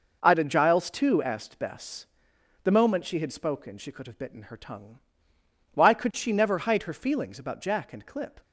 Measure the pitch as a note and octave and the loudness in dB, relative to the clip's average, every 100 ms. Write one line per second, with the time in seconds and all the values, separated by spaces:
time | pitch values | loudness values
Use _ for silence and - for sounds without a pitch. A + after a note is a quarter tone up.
0 | _ _ - E3+ D3 D#3 D#3 E3+ - - | _ _ 4 4 4 4 4 4 0 -2
1 | C#4 F#3 B2+ A2 - - A#2 - - - | 2 2 0 -4 -10 -10 -10 -8 -16 -16
2 | - _ _ _ _ _ F#3+ G#3 A#3 C4+ | -18 _ _ _ _ _ 2 4 4 0
3 | - E3+ D3+ - D#3+ C3+ - G2+ - - | -4 -6 -6 -4 -4 -4 -8 -14 -14 -14
4 | B2 A2 C3+ A2+ G2+ A2+ - G#2 G#2 A#2+ | -16 -12 -14 -14 -18 -18 -14 -16 -16 -20
5 | _ _ _ _ _ _ _ - F3+ A3+ | _ _ _ _ _ _ _ 6 6 6
6 | A#3 - - G#3 G#3+ F#3 A3+ G#3+ - D3+ | -2 -4 -2 0 2 0 0 -2 -2 -6
7 | C4 D4 F#2+ G2 B2+ - F3+ G#3 - D#3 | -4 -4 -6 -8 -10 -8 -4 -4 -6 -16
8 | - C#4 C4+ - _ | -12 -10 -10 -14 _